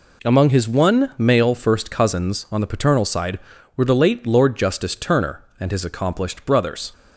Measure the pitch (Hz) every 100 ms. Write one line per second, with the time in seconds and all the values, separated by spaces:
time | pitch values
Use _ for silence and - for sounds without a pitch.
0 | _ _ 117 131 143 131 110 123 170 240
1 | 269 - 113 120 117 123 - 110 - -
2 | 110 90 90 98 - 107 104 - 143 139
3 | 101 87 87 98 - - _ - 127 131
4 | 170 240 117 117 135 113 98 - 90 -
5 | - 160 78 - _ _ 92 98 87 -
6 | 92 87 90 - - 135 85 - - -
7 | _